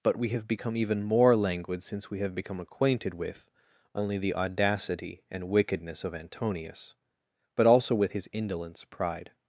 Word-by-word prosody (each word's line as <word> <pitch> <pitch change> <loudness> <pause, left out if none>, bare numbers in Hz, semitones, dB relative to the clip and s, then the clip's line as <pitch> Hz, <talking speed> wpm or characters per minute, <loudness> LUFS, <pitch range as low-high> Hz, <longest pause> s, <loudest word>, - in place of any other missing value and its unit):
But - - +3
we 120 -1 -1
have 115 -1 -4
become 115 +1 -2
even 110 -2 0
more 120 +4 +7
languid 90 -3 -1
since 100 +1 -8
we 100 - -6
have 100 -2 -2
become 95 +1 -6
acquainted 125 +2 0
with, 85 - -8 0.4
only 100 0 -2
the 95 -1 -1
audacity 95 -1 -1
and 90 -1 -8
wickedness 95 -5 +1
of 90 -3 -5
Antonius, 85 0 -7 0.6
but 115 - +6
also 120 +1 +8
with 100 -4 +2
his 100 -3 -6
indolence 90 -6 -6
pride. - - -5
100 Hz, 165 wpm, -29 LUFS, 90-110 Hz, 0.6 s, also